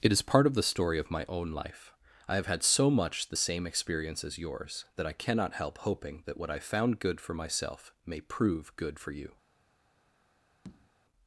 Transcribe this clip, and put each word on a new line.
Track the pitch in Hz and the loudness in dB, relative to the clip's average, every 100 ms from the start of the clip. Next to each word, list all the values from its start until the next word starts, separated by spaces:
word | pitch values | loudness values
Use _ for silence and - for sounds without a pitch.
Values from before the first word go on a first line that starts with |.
It | 113 | 6
is | 101 | 4
part | - 135 143 | 6 6 8
of | |
the | 127 | 4
story | - - 85 80 | 0 2 2 2
of | 73 | 0
my | 80 82 | -4 -2
own | 87 85 | -4 -4
life. | 76 - - - _ _ - - | -6 -8 -12 -20 _ _ -16 -2
I | 98 | -2
have | 95 | 0
had | 87 | 0
so | - - 139 | 4 6 6
much | 131 82 - - | 6 2 -2 -4
the | - | -2
same | - 85 87 | 0 0 -2
experience | - - 80 78 78 | -4 -2 -2 -2 -6
as | 76 73 | -6 -6
yours | 82 62 - - - - | -6 -6 -8 -10 -10 -6
that | 80 | -6
I | |
cannot | - - 113 95 | -4 0 0 0
help | - 76 - | -2 -6 -4
hoping | - 95 73 73 - | -4 -4 -6 -10 -10
that | - | -8
what | 82 | -6
I | 76 | -6
found | - 107 120 110 | -2 0 2 2
good | 95 82 | -2 -2
for | - | -6
myself, | 82 80 - - - - _ - | -6 -4 -4 -4 -8 -18 _ -10
may | 78 | -10
prove | - - 107 80 76 - | -8 2 4 4 -4 -6
good | 78 73 | -6 -6
for | - | -10
you." | 71 69 _ _ _ _ _ _ _ _ _ _ _ _ _ - - _ _ _ _ | -10 -12 _ _ _ _ _ _ _ _ _ _ _ _ _ -20 -20 _ _ _ _